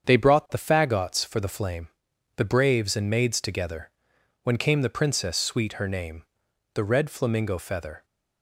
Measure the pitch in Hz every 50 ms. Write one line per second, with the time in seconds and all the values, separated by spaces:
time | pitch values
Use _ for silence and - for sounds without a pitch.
0 | _ - 127 120 107 139 143 151 - _ - - - - 160 156 156 131 113 98
1 | 92 87 - - - - - 113 98 95 - - 107 92 87 85 82 - _ _
2 | _ _ _ _ _ _ _ - 107 98 120 123 135 139 127 117 107 98 - 110
3 | 104 101 110 117 123 120 110 - - - 92 98 90 82 82 80 - _ _ _
4 | _ _ _ _ _ _ _ _ _ 123 120 110 - 151 151 147 131 120 - -
5 | 156 147 131 - - 90 - - - - - 127 110 104 - - 104 95 98 92
6 | 87 82 80 80 - _ _ _ _ _ _ _ _ _ _ 113 107 98 120 135
7 | 156 143 - - 135 120 113 110 110 104 95 85 - - 98 87 80 76 76 -
8 | _ _ _ _ _ _ _ _